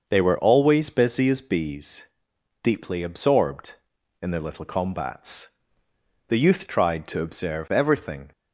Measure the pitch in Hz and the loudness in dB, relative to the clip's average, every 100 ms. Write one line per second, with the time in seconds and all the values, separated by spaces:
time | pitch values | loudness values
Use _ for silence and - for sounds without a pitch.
0 | _ 101 90 87 107 131 143 151 156 - | _ 2 2 4 4 6 6 4 2 2
1 | 123 - 131 135 - 87 78 71 - - | 2 2 0 0 -2 -4 -2 -4 -4 -4
2 | - _ _ _ _ _ 120 107 - 87 | -8 _ _ _ _ _ -2 -2 -4 -6
3 | 85 85 143 135 76 69 - - _ _ | -4 -2 2 2 2 -4 -16 -20 _ _
4 | _ _ 90 85 78 - - 92 92 85 | _ _ -6 -4 -6 -10 -6 -4 -4 -6
5 | 67 - - - - _ _ _ _ _ | -8 -8 -4 -4 -6 _ _ _ _ _
6 | _ _ _ 117 160 185 - - 85 82 | _ _ _ 2 4 2 -2 0 0 0
7 | - 85 82 - 87 78 80 101 143 147 | -6 -6 -4 -4 -4 -6 -2 0 2 0
8 | - 71 71 _ _ | -2 -12 -14 _ _